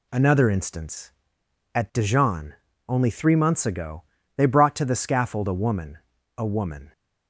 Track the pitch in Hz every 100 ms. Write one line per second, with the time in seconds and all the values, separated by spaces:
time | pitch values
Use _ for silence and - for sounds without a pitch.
0 | _ 123 139 143 120 95 - 82 78 -
1 | - _ _ _ _ _ _ 123 107 -
2 | 101 131 131 85 76 - _ _ - 127
3 | 123 - 160 160 156 160 117 90 80 78
4 | _ _ _ - 139 139 147 - 139 123
5 | - 131 120 107 101 92 113 98 78 80
6 | _ _ _ - 110 104 92 71 69 _
7 | _ _